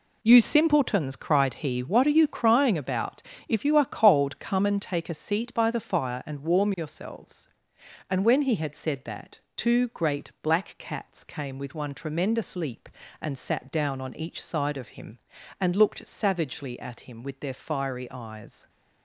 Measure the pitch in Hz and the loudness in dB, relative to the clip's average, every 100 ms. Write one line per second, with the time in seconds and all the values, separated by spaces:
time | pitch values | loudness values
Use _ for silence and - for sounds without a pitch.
0 | _ _ 214 240 - 294 320 302 262 190 | _ _ 8 8 8 4 4 4 4 0
1 | 139 - - 147 135 - 139 123 127 214 | 0 -6 2 2 2 -2 -2 -2 2 2
2 | 277 302 311 - 226 240 277 170 135 120 | 4 4 2 2 2 4 2 0 -2 -2
3 | 104 - - - - 220 190 202 269 - | -4 -8 -20 -20 -4 -2 2 2 2 6
4 | 220 143 139 - - 190 202 202 - 175 | 6 6 2 -4 -4 0 2 0 -2 -4
5 | 165 160 - 208 233 - 226 226 - 170 | -4 -10 -4 -4 -2 0 0 -2 -2 0
6 | 131 123 151 143 151 180 208 185 151 - | 0 -4 -6 -6 0 2 2 -2 -6 -10
7 | - - - - - _ _ _ - - | -12 -12 -16 -20 -20 _ _ _ -20 -20
8 | - 185 202 269 269 185 151 - - 139 | -4 0 2 2 2 0 -2 -4 -4 -4
9 | - 101 - - _ - 233 240 247 - | -6 -10 -12 -20 _ -4 2 2 0 0
10 | 160 143 - _ 151 165 - - - 151 | 0 0 -8 _ 0 0 0 -16 -8 -8
11 | - - - - 143 135 139 160 147 139 | -10 -18 -12 -6 -6 -6 -6 -4 -4 -4
12 | 156 156 196 233 - 185 156 117 - - | -4 0 0 0 -2 -4 -4 -6 -16 -20
13 | - - - 139 - 160 - 156 147 135 | -20 -8 -6 -6 -4 -4 -2 -2 -2 -2
14 | 131 - 165 - - 156 143 139 120 - | -6 -6 -8 -6 -4 -2 -2 -4 -8 -12
15 | 107 117 _ - - - 185 180 208 - | -12 -14 _ -20 -20 -2 0 4 2 2
16 | - - 202 175 147 - 135 120 123 120 | -10 -2 -2 0 -4 -4 -8 -8 -10 -12
17 | - 113 131 135 143 127 - 143 135 127 | -14 -10 -10 -6 -8 -8 -6 -4 -2 -4
18 | 123 131 113 107 110 - - _ _ _ | -8 -10 -10 -10 -12 -14 -16 _ _ _